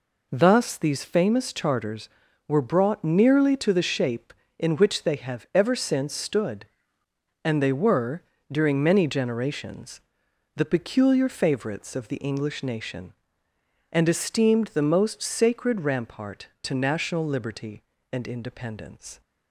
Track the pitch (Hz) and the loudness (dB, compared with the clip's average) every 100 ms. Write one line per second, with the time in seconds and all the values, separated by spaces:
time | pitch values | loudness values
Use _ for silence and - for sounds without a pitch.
0 | _ _ _ 127 175 220 - - 156 135 | _ _ _ 4 6 6 2 -2 -2 -2
1 | - 175 190 247 254 - 156 123 107 110 | 0 2 2 0 -2 -4 -2 -2 -4 -10
2 | - _ _ _ - 151 120 170 196 214 | -14 _ _ _ -2 -2 2 2 2 0
3 | 156 170 247 277 277 269 - 180 170 - | 0 4 6 6 4 2 2 0 0 0
4 | 156 117 _ - _ _ 165 151 202 - | -2 -2 _ -20 _ _ -2 4 2 2
5 | - 147 127 123 - 180 208 247 - 143 | -2 -4 -6 -10 0 2 2 -2 -2 -2
6 | 147 - - 208 190 104 - _ _ _ | -2 -6 -4 -2 -2 -8 -16 _ _ _
7 | _ _ _ _ 160 151 135 131 220 160 | _ _ _ _ -2 2 2 2 2 2
8 | 117 165 _ _ _ 147 151 139 147 202 | 0 -8 _ _ _ 0 2 2 4 4
9 | 156 139 123 117 135 - 98 - - - | 2 -2 -4 -4 -4 -6 -12 -14 -16 -20
10 | _ _ _ _ _ - 151 170 - - | _ _ _ _ _ -4 0 0 0 2
11 | 262 262 262 - 180 135 110 101 - 135 | 4 4 2 2 0 0 -4 -10 -8 -10
12 | 117 143 139 139 147 - 131 117 - 87 | -8 -8 -4 -4 -4 -4 -6 -6 -10 -12
13 | 90 _ _ _ _ _ _ _ _ 165 | -14 _ _ _ _ _ _ _ _ 0
14 | 165 160 - - 220 226 214 156 147 170 | 2 0 -2 2 4 4 0 0 2 2
15 | 214 - - - 226 240 247 220 147 131 | 0 -4 -8 0 0 2 -2 -2 -2 -2
16 | 117 - 104 95 - _ - 135 135 160 | -4 -10 -12 -12 -20 _ -6 -2 0 -2
17 | - 170 160 139 110 104 110 104 _ _ | -2 -4 -2 -4 -6 -10 -14 -14 _ _
18 | _ 127 113 120 120 - 120 107 76 - | _ -8 -8 -10 -10 -10 -12 -10 -14 -16
19 | - - _ _ _ | -20 -20 _ _ _